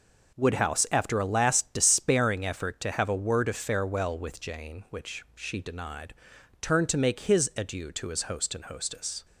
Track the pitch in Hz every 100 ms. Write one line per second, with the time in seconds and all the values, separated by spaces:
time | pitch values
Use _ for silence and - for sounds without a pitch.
0 | _ _ _ - 127 110 95 - - 135
1 | - 110 95 110 120 - - 107 - -
2 | - 131 120 95 95 87 92 - 104 -
3 | 104 98 101 117 113 101 - 101 98 98
4 | 92 82 85 - - 78 78 82 - 92
5 | - - - - - 104 92 87 82 73
6 | 82 - - - - _ - 160 160 147
7 | 131 123 - 196 139 - 101 95 78 -
8 | 92 80 - 80 - - - - - -
9 | - - _ _